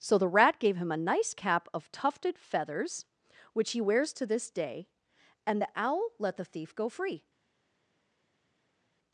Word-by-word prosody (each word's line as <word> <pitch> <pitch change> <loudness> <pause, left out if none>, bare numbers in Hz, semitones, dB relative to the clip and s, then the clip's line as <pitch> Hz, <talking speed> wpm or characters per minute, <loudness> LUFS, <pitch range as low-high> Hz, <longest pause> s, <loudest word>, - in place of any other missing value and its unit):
So 215 - +5
the 190 -1 +3
Rat 230 - +8
gave 205 -5 +3
him 175 -1 -3
a 155 - -1
nice 380 - +1
cap 175 -3 +1
of 165 -2 -8
tufted 295 +6 -2
feathers, 350 - -4 0.5
which 220 0 0
he 235 - -1
wears 235 +9 +3
to 260 - -4
this 225 0 -1
day; - - -6 0.6
and 210 -1 +1
the 200 - 0
Owl 315 - 0
let 190 -1 -2
the 185 - -7
thief 160 -1 -11
go 220 +1 -2
free. 375 +10 -5
220 Hz, 165 wpm, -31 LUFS, 190-275 Hz, 0.6 s, Rat